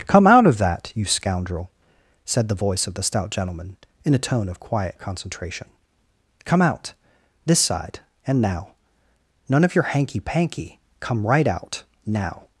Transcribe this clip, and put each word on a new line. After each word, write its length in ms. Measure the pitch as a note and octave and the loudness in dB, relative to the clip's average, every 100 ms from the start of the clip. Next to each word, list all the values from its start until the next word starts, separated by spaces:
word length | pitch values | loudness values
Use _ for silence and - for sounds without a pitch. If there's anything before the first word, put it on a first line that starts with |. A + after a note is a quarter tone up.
| - | 6
"Come 200 | G3+ G3 | 6 8
out 180 | B3 | 8
of 120 | G#3 G#2+ | 6 4
that, 340 | F#2 F2 - | 0 -2 -8
you 100 | - | -6
scoundrel!" 640 | G2+ - G2 F2+ F2+ E2+ F2 _ _ _ _ _ | -4 -2 -2 -4 -4 -8 -10 _ _ _ _ _
said 220 | - B2+ A2 | -4 -2 -2
the 160 | F#2+ | 0
voice 240 | G2+ F#2 - | 0 -2 -4
of 80 | |
the 80 | F2+ | -4
stout 260 | - A2 F#2 | -4 -4 -4
gentleman 480 | - F#2 E2+ F2+ F#2+ _ _ | -6 -6 -8 -12 -16 _ _
in 120 | D3+ | 0
a 100 | C3+ | 0
tone 240 | - B2 F#2+ | 0 -2 -2
of 100 | F2 | -8
quiet 380 | - A2 F#2 - | -4 -4 -4 -6
concentration. 720 | - F#2 G2 - E2+ - - _ _ _ _ _ _ _ | -10 -10 -10 -10 -12 -12 -16 _ _ _ _ _ _ _
"Come 180 | - F3 | 0 2
out. 320 | F3 G2+ - _ _ _ _ _ | 4 0 -10 _ _ _ _ _
This 140 | - E3 | 0 2
side, 400 | - E2+ E2+ - _ _ | 2 -4 -6 -16 _ _
and 160 | - C3+ | -2 0
now. 320 | G#2 F2 - _ _ _ _ _ _ _ - | 0 -2 -8 _ _ _ _ _ _ _ 0
None 160 | C3+ | 2
of 120 | F3 | 4
your 180 | F3+ - | 2 0
hanky 260 | C#3+ C3+ G#2 | -2 -2 -4
panky 600 | - D#3+ E3+ - E2 _ _ _ | -4 -2 -2 -4 -12 _ _ _
come 280 | - A#2 G#2 | -6 -2 2
right 200 | C#3 C3+ | 2 2
out, 360 | F2 - - _ _ | -2 -8 -16 _ _
now." 440 | - G#2+ F#2 - _ _ | -6 -4 -4 -8 _ _